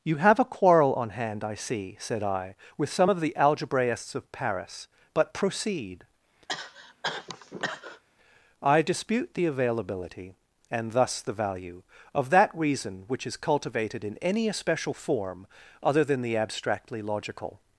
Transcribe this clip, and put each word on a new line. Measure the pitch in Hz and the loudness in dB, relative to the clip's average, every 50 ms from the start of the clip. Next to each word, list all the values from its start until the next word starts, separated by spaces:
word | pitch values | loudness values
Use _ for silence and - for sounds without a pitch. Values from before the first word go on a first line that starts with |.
| _ | _
"You | 160 156 | -2 0
have | 139 160 208 - - | 6 6 6 6 6
a | - | 2
quarrel | - - - 202 185 170 165 147 135 - | -2 0 4 8 8 8 10 8 6 4
on | 127 120 107 | 0 -2 -4
hand, | 90 127 117 110 104 104 107 | -4 -4 -4 -4 -4 -4 -4
I | 107 107 | -6 -6
see," | - - - 131 107 95 92 104 - | -8 -6 -6 -4 -4 -4 -8 -12 -14
said | - - 123 107 104 | -6 -4 -4 -2 0
I, | 101 95 92 92 95 95 _ - - - | 0 -2 -2 -4 -8 -14 _ -20 -18 -4
"with | - 151 131 | -4 -4 -2
some | - - 185 185 | 4 4 4 4
of | 202 175 | 4 2
the | 160 147 - | 0 -4 2
algebraists | - 139 147 151 143 156 117 139 131 123 120 117 - - - - | 4 4 4 4 2 -2 0 2 2 2 2 0 -2 -6 -8 -8
of | 131 - _ | -10 -10 _
Paris; | - - 139 117 98 90 87 - - - - _ _ _ _ _ _ | -10 -6 -4 -2 -2 -4 -6 -10 -14 -18 -18 _ _ _ _ _ _
but | 160 156 - - | 0 0 0 0
proceed." | - 208 196 - - - 220 196 160 113 92 92 87 - _ _ _ _ _ _ _ - - - - - - - - - - _ _ - - - - - - - - - - - - - - - - - - - - _ _ _ _ _ _ _ _ _ _ _ _ | -2 -2 -2 -2 -2 -4 -4 -4 -4 -6 -10 -12 -14 -18 _ _ _ _ _ _ _ -12 -10 -10 -10 -10 -16 -18 -20 -20 -20 _ _ -8 -6 -6 -6 -12 -14 -18 -18 -16 -16 -10 -8 -6 -6 -8 -8 -14 -18 -18 -18 _ _ _ _ _ _ _ _ _ _ _ _
"I | - 139 143 160 | 2 4 4 4
dispute | 156 180 175 - - - 220 240 269 - - | 4 2 -2 -4 -2 -2 -2 -2 -2 -4 -2
the | - 175 | -2 -2
availability, | 165 139 127 127 120 117 113 101 92 101 92 90 80 - - 90 95 92 _ _ _ _ _ _ _ | 0 0 0 0 0 0 -2 -2 -4 -6 -8 -8 -10 -12 -14 -14 -16 -18 _ _ _ _ _ _ _
and | 120 117 113 113 107 | -6 -4 -4 0 2
thus | 127 123 - - - | 2 2 2 0 -8
the | - 135 107 | -8 -8 -4
value, | 101 107 98 95 92 92 87 87 90 _ _ - - - - | -2 -2 -2 -2 -6 -10 -12 -14 -16 _ _ -20 -20 -20 -4
of | - 151 127 131 | -2 -2 0 4
that | 180 185 208 - - | 6 6 6 4 0
reason | 165 160 147 139 120 - 107 95 92 95 | -2 0 0 0 -2 -4 -10 -10 -12 -6
which | 107 131 - - | -6 -6 -4 -4
is | 123 - | -10 -10
cultivated | - - 165 147 143 - 147 107 117 110 104 - 113 107 | -6 -2 0 0 0 -2 -4 -4 -4 -4 -4 -6 -8 -8
in | 104 107 | -8 -8
any | - - 180 196 226 226 | -4 -4 -2 0 0 0
especial | 214 180 - - - 165 156 - 160 131 | -2 -2 -2 -2 -2 -2 0 -2 -6 -6
form | - - - 151 110 98 92 90 90 95 _ - - - - - - - | -6 -2 -2 0 0 0 -6 -8 -12 -16 _ -20 -20 -20 -20 -20 -2 0
other | 151 135 156 151 | 2 4 4 4
than | 139 143 127 | 4 2 0
the | 123 117 113 | 0 0 2
abstractly | 110 110 107 - - - 127 104 - _ - 131 110 104 | 0 0 0 -4 -6 -2 -2 -2 -2 _ -10 -10 -8 -4
logical. | 104 104 104 - - - - 107 - - - _ _ _ | -4 -4 -4 -4 -8 -10 -10 -10 -10 -12 -14 _ _ _